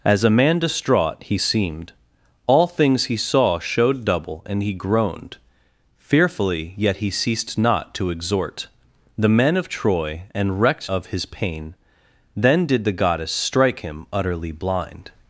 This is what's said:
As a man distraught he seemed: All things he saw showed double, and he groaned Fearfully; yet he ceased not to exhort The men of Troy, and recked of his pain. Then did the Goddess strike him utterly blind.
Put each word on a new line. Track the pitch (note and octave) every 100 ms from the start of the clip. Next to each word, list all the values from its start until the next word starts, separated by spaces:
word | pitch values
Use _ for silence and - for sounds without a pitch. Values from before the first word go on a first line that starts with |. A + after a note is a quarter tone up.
As | - G#2
a | A2
man | A2 C#3 E3+
distraught | D#3+ - - A#2 D#2+ -
he | - G2+
seemed: | - A2 F#2 D#2 F2 _ _ _ _ _ -
All | C#3 F3
things | - C#3+ B2+
he | - A2+
saw | - C3+ A2+ E2+
showed | - - A#2+ C#3
double, | G#2 F2 D#2 D#2+ -
and | G2+
he | G2+
groaned | F#2 F#2+ A2 G#2 - E2+ - _ _ _ _ _ _
Fearfully; | _ D3 F3 - G2 E2+ E2 F#2+
yet | G#2 G2
he | G#2
ceased | - - A2 - -
not | A#2 G2 -
to | - F#2
exhort | E2+ E2+ G2 D#2+ - - _ _ _ _ -
The | G#2+
men | A2 C3+ F#3
of | -
Troy, | - A2 F2 D#2 D#2+ F#2+
and | G2 G2 F#2+
recked | A#2+ D3+ -
of | F#2+ -
his | F#2 -
pain. | - G2+ D#2+ D#2 - _ _ _ _ _ -
Then | B2 E3 D#3+
did | B2+
the | G#2+
Goddess | F2+ F#2 E2 D#2+
strike | - - C3 C3 -
him | E2 D2+ -
utterly | G2+ F2+ E2+ E2
blind. | D#2 F#2 F#2 E2+ E2 - _